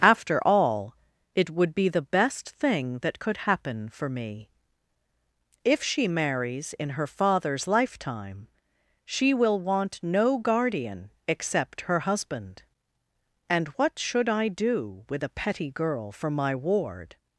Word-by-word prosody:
After 225 +1 +7
all, 115 - +4 0.4
it 185 -3 +3
would 170 0 +1
be 195 -1 +3
the 175 -2 +1
best 195 - +1
thing 145 - 0
that - - -3
could 215 -1 -2
happen 135 - -1
for 145 +5 -6
me. 110 -4 -8 1.1
If 275 +2 +4
she 270 -5 +2
marries 140 -4 -1
in 150 -2 -5
her 150 +2 -2
father's 175 -4 +1
lifetime, 115 - -1 0.6
she 275 - +3
will 230 -5 +3
want 195 +1 -1
no 210 +10 +3
guardian 190 - -1 0.2
except 160 - -1
her 175 -1 +1
husband. 145 - -4 0.9
And 170 -2 +2
what 305 +4 +1
should 245 -2 +1
I 220 0 +2
do 185 - -2
with 145 +1 -4
a 145 - -3
petty 185 -8 -4
girl 140 -9 -3
for 155 +10 -5
my 140 -2 0
ward 135 - -2
170 Hz, 140 wpm, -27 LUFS, 130-210 Hz, 1.1 s, After